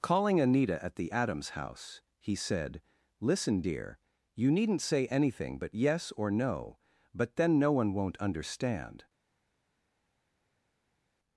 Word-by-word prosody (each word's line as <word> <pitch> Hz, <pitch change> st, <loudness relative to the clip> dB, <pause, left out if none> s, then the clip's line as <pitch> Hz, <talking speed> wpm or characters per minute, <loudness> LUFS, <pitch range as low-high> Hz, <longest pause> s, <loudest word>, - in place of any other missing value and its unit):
Calling 190 Hz, +1 st, +4 dB
Anita 130 Hz, -, +3 dB
at 90 Hz, -2 st, -7 dB
the 85 Hz, +2 st, -5 dB
Adams 105 Hz, -11 st, -1 dB
house, -, -, -10 dB, 0.2 s
he 105 Hz, -, -3 dB
said, -, -, -4 dB, 0.4 s
"Listen, 115 Hz, -, +1 dB
dear, -, -, -5 dB, 0.4 s
you 130 Hz, +5 st, +2 dB
needn't 195 Hz, +1 st, +3 dB
say 140 Hz, -5 st, +2 dB
anything 120 Hz, -, 0 dB
but -, -, -8 dB
yes 145 Hz, +9 st, +1 dB
or 105 Hz, -2 st, -1 dB
no, 110 Hz, -, -2 dB, 0.4 s
but 120 Hz, 0 st, -2 dB
then 165 Hz, -3 st, +5 dB
no 145 Hz, +1 st, +5 dB
one 115 Hz, -8 st, +2 dB
won't 95 Hz, -3 st, -3 dB
understand." 90 Hz, -6 st, -4 dB
120 Hz, 125 wpm, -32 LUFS, 100-150 Hz, 0.4 s, then